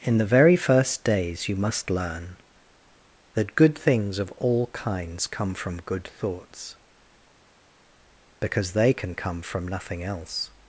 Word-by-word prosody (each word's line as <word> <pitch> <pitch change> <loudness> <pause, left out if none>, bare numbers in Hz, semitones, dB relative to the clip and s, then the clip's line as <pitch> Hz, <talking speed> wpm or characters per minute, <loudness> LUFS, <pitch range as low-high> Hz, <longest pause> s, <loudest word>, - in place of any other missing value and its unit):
In 115 -2 +2
the 110 - +3
very 140 - +8
first 130 -5 +3
days 90 -6 -1
you 100 - -2
must 100 +1 -2
learn, 90 0 -5 1.0
that 110 - -3
good 155 -1 +7
things 105 -10 +1
of 100 -2 -4
all 120 -1 +1
kinds 90 -7 -5
come 100 -4 -5
from 90 -2 -7
good 95 +1 -6
thoughts, 90 -1 -9 1.6
because 95 -3 -2
they 110 +6 +4
can 90 -9 -8
come 85 -2 -6
from 90 +1 -6
nothing 90 -2 -7
else. 90 -2 -6
100 Hz, 140 wpm, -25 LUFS, 90-120 Hz, 1.6 s, very